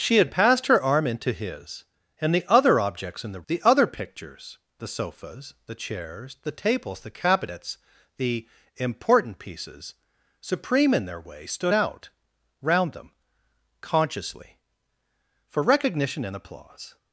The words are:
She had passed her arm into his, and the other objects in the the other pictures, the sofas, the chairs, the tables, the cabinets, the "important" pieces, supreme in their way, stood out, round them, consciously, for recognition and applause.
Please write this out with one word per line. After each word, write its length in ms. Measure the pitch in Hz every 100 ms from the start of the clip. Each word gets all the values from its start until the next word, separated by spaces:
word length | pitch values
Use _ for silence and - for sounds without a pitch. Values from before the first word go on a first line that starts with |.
She 140 | -
had 160 | 226 147
passed 340 | - 214 254
her 160 | - 240
arm 240 | 135 147
into 260 | 151 113 131
his, 520 | 90 101 73 71 - _ _ _ _
and 140 | 156
the 100 | 175 175
other 320 | 226 262 135
objects 440 | 101 92 92 -
in 100 | 107
the 140 | 95 -
the 120 | 160
other 240 | 220 262 226
pictures, 720 | - 98 - 80 67 - - _ _
the 80 | 110
sofas, 680 | - 95 - 80 104 143 _ -
the 80 |
chairs, 640 | 113 - 101 82 87 131 -
the 100 | 156
tables, 480 | 143 202 247 - 92
the 100 | 113
cabinets, 680 | - 175 190 - 87 - - _ _ _ -
the 280 | 127 120 - _ _ -
"important" 640 | 127 117 - 240 135 101
pieces, 540 | - 80 - 71 - - _ _ _ _
supreme 540 | - 180 - 262 294
in 120 | 190 90
their 140 | 87
way, 240 | 85 76
stood 300 | 80 - 180
out, 380 | 208 156 - - _ _ _ _ _
round 320 | 143 175 175
them, 220 | 123 117 _ _ _ _ _ _ _
consciously, 800 | - 160 156 101 - - - _ _ _ _ _ _ _ _ _ _
for 140 | -
recognition 640 | 156 285 269 160 139 - 104
and 100 | 98
applause. 600 | - 80 - - - _ _